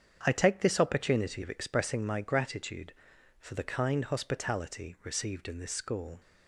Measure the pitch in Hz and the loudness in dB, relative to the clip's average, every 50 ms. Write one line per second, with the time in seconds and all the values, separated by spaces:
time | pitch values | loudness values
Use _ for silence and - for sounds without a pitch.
0 | _ _ _ _ - 139 131 - - 190 196 - - 185 - - 170 - - 139 | _ _ _ _ 0 0 4 6 6 6 6 6 2 4 6 6 4 4 4 -2
1 | - - 131 113 101 90 - - 90 85 - - - - - 117 - - - 117 | 2 4 4 4 2 0 -2 -6 -6 -6 -6 -8 -8 0 0 0 0 2 -2 -2
2 | 107 104 107 104 101 - 135 135 127 - - 107 - - - 87 82 82 - - | 0 0 -2 -2 -2 2 2 0 0 0 -6 -10 -8 -8 -8 -10 -10 -12 -16 -20
3 | - - - - - - _ _ - - - 95 - - - - 127 131 139 143 | -20 -20 -20 -20 -20 -20 _ _ -14 -8 -6 -6 -4 -4 0 0 2 2 2 2
4 | 123 - 143 131 - _ 131 - - - 117 95 82 - - - 85 82 87 _ | 0 0 -2 -4 -2 _ -4 -2 0 -2 -2 -2 -2 -6 -10 -10 -10 -12 -12 _
5 | - 92 - - - 107 98 87 _ - 85 87 90 - - - - - 120 98 | -12 -6 -6 -4 -4 -4 -6 -6 _ -8 -8 -8 -8 -6 -8 -8 -4 -4 -4 -4
6 | 85 85 85 87 _ _ _ _ _ | -4 -8 -12 -14 _ _ _ _ _